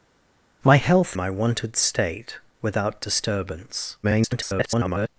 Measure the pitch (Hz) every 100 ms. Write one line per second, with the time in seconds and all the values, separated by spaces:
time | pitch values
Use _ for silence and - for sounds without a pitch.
0 | _ _ _ _ _ _ 135 143 - 185
1 | 175 - 98 95 113 113 110 - - -
2 | 92 95 - - _ _ 110 104 104 -
3 | 107 - - 101 92 87 95 - - -
4 | 104 107 113 120 - 95 - 117 90 101
5 | 104